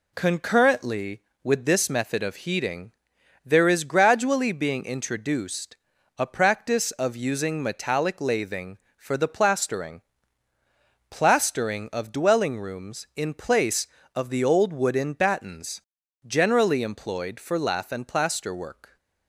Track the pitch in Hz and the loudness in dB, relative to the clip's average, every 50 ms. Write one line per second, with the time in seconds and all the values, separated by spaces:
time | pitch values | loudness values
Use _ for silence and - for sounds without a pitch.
0 | _ _ _ - - 175 175 165 - - 208 240 247 269 254 254 - 123 113 104 | _ _ _ 0 0 0 0 0 -2 2 4 6 6 6 4 2 -4 -6 -4 -4
1 | 98 98 101 - _ _ _ _ _ 127 139 135 120 143 170 190 - - 139 120 | -6 -6 -8 -12 _ _ _ _ _ 0 0 2 4 2 2 2 2 0 -2 -2
2 | 110 - - 107 104 98 - - - 175 185 185 135 98 87 87 90 113 _ _ | -2 -2 -4 -4 -4 -4 -6 -8 -6 -4 -2 -2 -2 -4 -6 -8 -14 -18 _ _
3 | _ _ _ _ _ _ _ _ _ 127 147 160 170 175 180 170 156 135 147 185 | _ _ _ _ _ _ _ _ _ 4 4 6 6 6 4 2 -2 0 4 6
4 | 196 214 247 233 247 262 277 269 254 240 180 143 147 143 139 127 - - 127 131 | 6 6 6 4 2 0 0 0 0 -2 -2 -2 -2 -2 -2 -4 -6 -6 -8 -8
5 | - - 120 110 107 139 151 131 98 90 - - - _ - _ _ _ _ _ | -6 -6 -6 -6 -2 -2 -2 -2 -2 -6 -8 -10 -10 _ -18 _ _ _ _ _
6 | _ _ _ - 131 - - - 185 196 214 - _ - 233 233 - - - - | _ _ _ -4 -4 -4 2 4 4 4 4 2 _ -2 0 0 0 -4 -4 -2
7 | 127 127 117 120 120 131 139 135 151 156 156 156 139 113 101 - - 123 127 139 | -4 -4 -2 -4 -4 -4 -2 -2 -2 -2 -2 -2 -4 -4 -6 -4 -2 0 0 2
8 | 156 185 185 - 143 127 117 110 107 95 101 92 90 92 98 _ _ _ _ _ | 0 -2 -4 -4 -2 -2 0 -2 -2 -4 -6 -8 -8 -10 -16 _ _ _ _ _
9 | - - 139 135 156 151 - - 214 202 196 190 - - - 95 87 78 82 85 | -6 -6 -2 -2 -2 -4 0 2 2 2 2 0 -2 -4 -4 -6 -6 -8 -12 -16
10 | _ _ _ _ _ _ _ _ _ _ _ _ _ _ _ _ _ _ _ _ | _ _ _ _ _ _ _ _ _ _ _ _ _ _ _ _ _ _ _ _
11 | _ _ - - 156 170 233 285 - - _ 135 117 110 104 104 104 113 - 117 | _ _ -4 2 4 6 6 6 2 -2 _ -2 -2 -2 -2 -4 -8 -6 -6 -8
12 | 113 110 107 139 160 196 214 226 208 151 123 107 101 98 95 92 92 101 113 - | -8 -6 -4 2 4 4 4 4 2 -2 -4 -6 -8 -8 -10 -10 -12 -12 -14 -16
13 | - _ _ - 151 156 147 - - - 247 226 156 110 - - - _ _ _ | -18 _ _ -6 -6 -6 -6 -8 0 2 2 2 2 2 -2 -4 -6 _ _ _
14 | _ _ _ 131 127 123 131 127 127 127 160 180 208 196 165 131 127 127 127 131 | _ _ _ -6 -6 -2 -2 0 2 4 4 4 4 2 0 0 0 0 2 0
15 | 139 147 147 _ 185 196 196 - - 98 90 80 82 - - - _ _ _ _ | -2 -2 -2 _ 0 0 0 -2 -6 -14 -14 -12 -12 -14 -14 -14 _ _ _ _
16 | _ _ _ _ _ 117 113 147 170 208 233 240 226 196 151 127 117 110 104 - | _ _ _ _ _ -2 0 2 2 4 4 2 4 2 2 0 0 -4 -6 -8
17 | - 110 95 90 87 92 113 - - - 170 170 151 110 90 90 95 - 131 120 | -8 -6 -6 -4 -6 -6 -10 -12 -6 -4 -2 -2 0 0 -2 -2 -4 -6 -8 -10
18 | 123 - - 156 151 165 - - - 101 90 87 87 73 - _ - _ _ _ | -8 -4 -2 -2 0 0 -2 -6 -6 -6 -8 -6 -8 -12 -12 _ -20 _ _ _
19 | _ _ _ _ _ | _ _ _ _ _